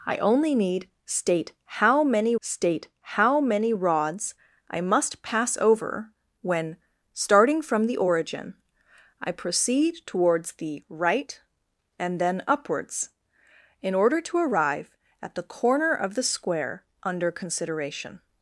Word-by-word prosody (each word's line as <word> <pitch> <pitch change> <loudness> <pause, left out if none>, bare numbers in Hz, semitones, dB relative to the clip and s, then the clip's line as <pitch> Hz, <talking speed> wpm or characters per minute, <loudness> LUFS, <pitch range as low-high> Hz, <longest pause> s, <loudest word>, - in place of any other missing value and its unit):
I - - -2
only 275 +8 +3
need 185 -4 -1 0.2
state 175 -4 0
how 245 +8 +4
many 230 -4 +2
state 170 -7 -2
how 245 +8 +3
many 225 -4 +1
rods 180 +1 0 0.4
I 165 - -4
must 215 +11 +1
pass 230 +2 0
over 220 0 +2 0.3
when, 165 -3 -2 0.4
starting 230 +10 +5
from 225 -7 +1
the 245 - -2
origin, 170 -4 -1 0.7
I - - -3
proceed 285 - +1
towards 170 -3 +1
the" 150 -3 -9
right" 170 - -1 0.6
and 180 0 -4
then" 180 +1 0
upwards," 280 +1 -2 0.7
in 190 0 -3
order 230 +12 +4
to 345 +1 -3
arrive 340 - 0 0.3
at - - -12
the - - -6
corner 280 +7 +1
of 195 -9 -3
the 255 - -1
square 175 -10 -2 0.2
under 180 -2 -1
consideration. 160 -4 -6
205 Hz, 125 wpm, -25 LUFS, 175-245 Hz, 0.7 s, starting